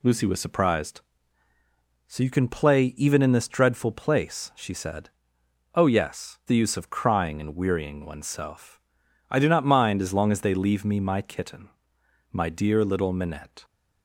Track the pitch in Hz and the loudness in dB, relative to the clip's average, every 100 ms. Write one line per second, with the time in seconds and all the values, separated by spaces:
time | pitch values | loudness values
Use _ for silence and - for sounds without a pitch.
0 | 123 117 104 95 - - 92 80 76 - | 2 2 0 -2 -4 0 0 0 -4 -14
1 | _ _ _ _ _ _ _ _ _ _ | _ _ _ _ _ _ _ _ _ _
2 | _ - 127 143 123 - 151 135 127 - | _ -4 -2 0 -2 2 4 4 2 0
3 | 143 139 131 123 - - 127 120 - - | 2 4 4 2 0 2 2 2 -6 -4
4 | - 147 82 - - - - 90 - 78 | 0 0 0 -10 -14 -14 -12 -8 -8 -10
5 | 73 _ _ _ _ _ _ 170 165 110 | -16 _ _ _ _ _ _ 2 4 4
6 | 76 - - - - 120 107 - - - | 0 -8 -18 -18 0 2 2 -4 -8 -2
7 | 123 104 85 76 76 78 92 87 73 73 | 2 2 0 -6 -10 -4 -2 -2 -4 -10
8 | 73 76 76 - 76 73 - _ _ _ | -14 -12 -12 -10 -12 -12 -20 _ _ _
9 | _ _ _ 135 151 165 139 135 110 101 | _ _ _ 0 2 2 4 4 4 0
10 | 90 98 104 101 104 92 98 101 104 101 | 0 0 2 0 0 0 0 0 -2 -2
11 | 95 98 - - - - 95 _ _ _ | -2 -4 -6 -10 -10 -14 -20 _ _ _
12 | _ _ _ 90 82 80 104 107 101 95 | _ _ _ -4 -4 -2 0 2 2 0
13 | 95 92 87 73 - - _ _ _ _ | -2 -2 -4 -8 -14 -20 _ _ _ _